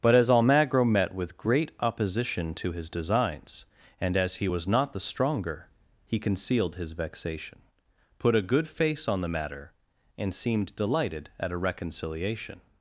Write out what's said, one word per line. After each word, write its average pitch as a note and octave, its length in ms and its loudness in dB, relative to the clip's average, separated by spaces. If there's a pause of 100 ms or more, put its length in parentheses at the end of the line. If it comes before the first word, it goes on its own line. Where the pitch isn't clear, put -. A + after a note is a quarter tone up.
But A#2 140 6
as B2 140 6
Almagro B2+ 540 6
met G2+ 300 2
with F#2 240 -6
great C3+ 420 0
opposition G2+ 760 -2
to F#2 160 -4
his E2 180 -8
designs, F2 760 -2 (340)
and F#2 180 0
as F#2 200 0
he G2 100 -2
was F2 220 -2
not B2+ 280 0
the - 80 -8
stronger, G#2+ 680 -4 (360)
he A2+ 140 -2
concealed G2+ 560 0
his E2 180 -6
vexation, D#2+ 680 -8 (600)
put A#2 160 4
a G#2+ 80 4
good C#3 260 2
face D#3 400 -2
on F#2+ 120 0
the F2 80 -2
matter, D2+ 440 -6 (440)
and G2 160 -2
seemed A2 420 -2
delighted G#2 640 -2
at F2+ 120 -4
a F2 60 -4
reconciliation. F2 1040 -4 (200)